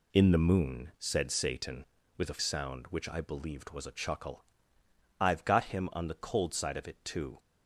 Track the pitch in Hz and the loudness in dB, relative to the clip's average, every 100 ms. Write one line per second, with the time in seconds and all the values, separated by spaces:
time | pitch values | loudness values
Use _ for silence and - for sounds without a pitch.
0 | _ 98 98 85 85 95 69 62 62 _ | _ 8 8 8 6 4 2 -4 -12 _
1 | - 76 65 - 67 64 - 64 - _ | -4 -2 -2 -2 -2 -4 -8 -10 -14 _
2 | _ - 85 82 - 78 69 65 65 82 | _ -6 -6 -4 -4 -4 -6 -8 -8 -8
3 | - 80 76 73 78 71 - 71 67 - | -6 -8 -6 -8 -6 -10 -10 -12 -12 -8
4 | - 76 71 64 _ _ _ _ _ _ | -6 -6 -8 -12 _ _ _ _ _ _
5 | _ _ 92 85 - 104 - 95 92 - | _ _ 2 2 4 2 2 -6 -4 -4
6 | 82 - - 113 87 - 76 71 - - | -6 -8 -2 -2 -2 -4 -4 -6 -10 -14
7 | - 90 69 - _ _ | -8 -6 -6 -10 _ _